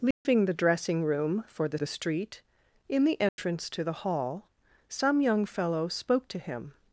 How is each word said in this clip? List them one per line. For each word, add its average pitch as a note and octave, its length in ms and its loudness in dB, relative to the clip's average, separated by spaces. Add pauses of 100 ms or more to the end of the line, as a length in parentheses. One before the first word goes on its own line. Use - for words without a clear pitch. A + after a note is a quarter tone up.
Leaving A#3+ 420 2
the F#3+ 80 0
dressing E3+ 500 2
room D#3 440 0
for D#3 200 -4
the D3 100 -4
the C#3+ 100 -2
street, E3 560 -6 (480)
in C4+ 160 4
the - 160 2
entrance F3+ 480 -2
to E3 160 -6
the D#3+ 160 -4
hall, D#3+ 480 -4 (400)
some C#4+ 320 2
young G#3+ 240 4
fellow E3+ 420 0
spoke B3+ 420 0
to F#3 100 -8
him. C#3 340 -8 (200)